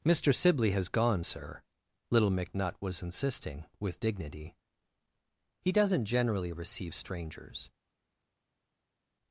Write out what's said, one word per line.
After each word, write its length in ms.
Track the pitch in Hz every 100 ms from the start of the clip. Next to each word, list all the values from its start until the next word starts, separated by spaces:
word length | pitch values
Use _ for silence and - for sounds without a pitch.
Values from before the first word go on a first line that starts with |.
"Mister 300 | 160 170 151
Sibley 380 | - 180 147 110
has 180 | 98 92
gone, 340 | 113 117 98
sir," 400 | 85 76 73 76 _ _ _ _ _
little 200 | 117 104
McNutt 460 | 92 87 95 92 -
was 220 | 98 87
insisting, 640 | 87 - 139 - - 71 78 _
with 180 | 101 -
dignity. 580 | 113 98 78 76 80 _ _ _ _ _ _ _ _ _ _ _
"He 120 | 175
doesn't 340 | 185 202 175 107
generally 460 | 123 120 101 87
receive 420 | 82 85 - 85
strangers. 800 | - - 87 82 - - - - _ _ _ _ _ _ _ _ _ _ _ _ _ _ _ _